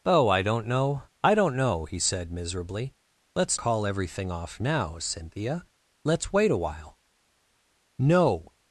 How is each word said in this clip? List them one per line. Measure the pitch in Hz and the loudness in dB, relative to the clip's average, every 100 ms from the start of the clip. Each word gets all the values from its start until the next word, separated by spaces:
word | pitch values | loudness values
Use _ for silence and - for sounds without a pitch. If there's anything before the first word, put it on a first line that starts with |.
"Oh, | - 170 113 | 4 4 6
I | 95 | 4
don't | 98 113 | 2 0
know; | 110 127 139 143 - _ | 0 0 0 -2 -8 _
I | 175 | 2
don't | 214 185 | 4 2
know," | 127 131 85 | 2 0 0
he | 80 90 | -4 -2
said | - 95 85 | -2 -2 -6
miserably. | 85 85 92 85 101 131 _ _ _ _ | -6 -6 -6 -6 -6 -8 _ _ _ _
"Let's | - 180 - | -2 0 0
call | 120 113 | 0 0
everything | 101 98 92 - 92 | 0 -2 -4 -4 -6
off | 85 85 - | -6 -8 -4
now, | 117 156 87 82 | -2 -2 -4 -6
Cynthia. | - - 80 - 110 170 - _ _ _ | -8 -8 -10 -8 -6 -6 -10 _ _ _
Let's | 151 165 - | -2 -2 0
wait | 196 214 | 2 2
a | 110 | 2
while." | 80 78 78 _ _ _ _ _ _ _ _ _ _ - | -2 -6 -16 _ _ _ _ _ _ _ _ _ _ 0
"No!" | 135 180 156 87 - _ _ | 4 6 4 2 -6 _ _